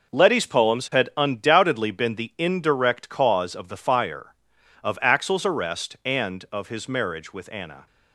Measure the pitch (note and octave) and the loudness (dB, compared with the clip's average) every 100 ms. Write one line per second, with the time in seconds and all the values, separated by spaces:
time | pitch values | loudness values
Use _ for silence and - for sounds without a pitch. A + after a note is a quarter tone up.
0 | _ C3 F#3+ A#3+ - C3 A2 A#2 - C3+ | _ 4 6 6 2 2 2 2 0 0
1 | B2+ - C#3+ A#2+ D3 E3 F#3+ A2+ G#2+ F#2+ | 0 0 -2 0 6 6 6 2 -4 -2
2 | A#2 A2 A#2 - E3+ F#3 D#3 C3+ B2 A#2+ | -4 -4 -10 -4 -2 0 0 2 0 -2
3 | - - B2+ F#2+ F2+ - F2+ G2 - B2 | -10 0 2 2 -2 -8 -12 -6 0 0
4 | G2+ C#2 - _ _ _ _ _ A2 G#2 | -2 -8 -16 _ _ _ _ _ -6 -2
5 | B2+ C3+ - F#3+ G3 C#3+ E2+ E2+ - - | 0 0 0 -2 -2 -2 -4 -6 -10 -10
6 | C3 C3 G2+ F#2 - G#2 G2 A2+ - C3 | -4 -2 -4 -6 -10 -10 -8 -10 -6 -4
7 | G2+ E2 D#2+ F#2+ F2+ G#2 E2+ C#2 _ _ | -4 -6 -10 -14 -12 -14 -14 -16 _ _
8 | _ | _